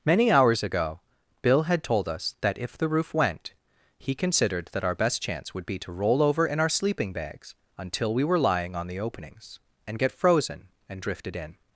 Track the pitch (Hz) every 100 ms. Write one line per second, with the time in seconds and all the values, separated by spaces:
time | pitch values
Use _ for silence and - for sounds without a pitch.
0 | - 190 240 147 127 113 98 90 80 78
1 | _ _ _ _ 120 135 160 175 - 110
2 | 87 82 - - 104 98 120 - 160 156
3 | 160 156 117 80 - _ _ _ _ _
4 | - - 185 - 107 90 85 98 92 90
5 | 113 - - 80 - 92 87 95 - 87
6 | 104 135 147 147 170 151 160 - 202 202
7 | 101 87 78 - - - _ - 90 -
8 | 110 117 151 175 120 90 87 90 87 92
9 | 113 - 73 - - - _ _ - 110
10 | 131 - 180 165 - 78 - _ _ 95
11 | 101 90 - 87 78 85 _